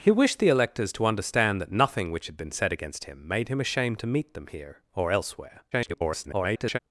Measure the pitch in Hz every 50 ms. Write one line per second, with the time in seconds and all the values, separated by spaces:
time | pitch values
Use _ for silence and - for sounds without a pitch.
0 | - 202 214 226 285 262 - - - 180 139 127 120 - _ - 110 95 - -
1 | 110 113 107 101 95 - - 120 113 107 101 95 87 - 95 107 139 - - 117
2 | 95 82 82 82 - - 80 78 80 78 - - 110 92 85 - 82 73 71 -
3 | - - 71 69 73 78 92 110 117 120 135 135 135 - - 135 127 120 113 -
4 | - 117 127 151 151 _ _ - 73 - - 78 73 71 73 _ _ _ _ 95
5 | 87 85 95 101 - - - - - - - - _ _ - 123 117 - - _
6 | 85 80 78 - - - - 98 90 95 107 - - 113 - 127 _ _